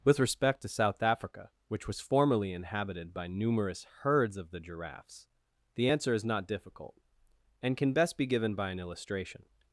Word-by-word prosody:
With 145 0 +7
respect 135 +2 +3
to - - -6
South 105 -1 +1
Africa, 115 +1 0 0.2
which - - -6
was - - -6
formerly 125 -9 +3
inhabited 90 -1 -6
by 90 -1 -7
numerous 100 -1 -1 0.2
herds 140 -8 +4
of 95 -5 -10
the 90 - -10
giraffes, 85 -1 -13 0.5
the 125 +2 +3
answer 145 -4 +3
is 110 - -1
not 110 -5 -1
difficult, - - -9 0.7
and 125 +1 0
can 135 -1 +2
best 170 +3 +3
be 140 - +1
given 115 -5 +1
by 100 -1 -2
an 90 - -6
illustration. 90 +1 -7
105 Hz, 175 wpm, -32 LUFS, 90-130 Hz, 0.7 s, With